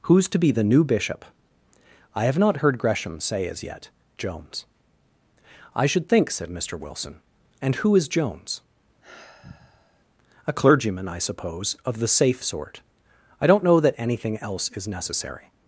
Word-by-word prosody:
Who's 185 +2 +6
to 195 - 0
be 165 -4 +4
the 115 -3 0
new 125 +10 +6
bishop?" 120 - -2 0.9
"I 110 - -1
have 135 +8 +1
not 200 -8 +3
heard 140 -5 +3
Gresham 105 -8 -2
say - - -3
as - - -9
yet; - - -13 0.3
Jones, - - -9 1.1
I 135 - +2
should 160 +4 0
think," 230 -2 +4
said 85 - -5
Mister 85 -1 -6
Wilson. - - -10 0.4
"And 135 0 0
who 210 +7 +2
is 185 -6 +4
Jones?" 140 - -4 1.8
"A - - -1
clergyman, 110 -10 +3
I 85 0 -9
suppose, 90 +3 -4
of 120 -3 -4
the 115 - -1
safe 125 +2 +4
sort. - - -6 0.6
I - - +2
don't 190 +2 +6
know 170 -2 +7
that 155 - +3
anything 115 -2 -3
else 95 -3 -4
is 105 -1 -8
necessary." 95 -4 -6
125 Hz, 155 wpm, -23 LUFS, 100-160 Hz, 1.8 s, know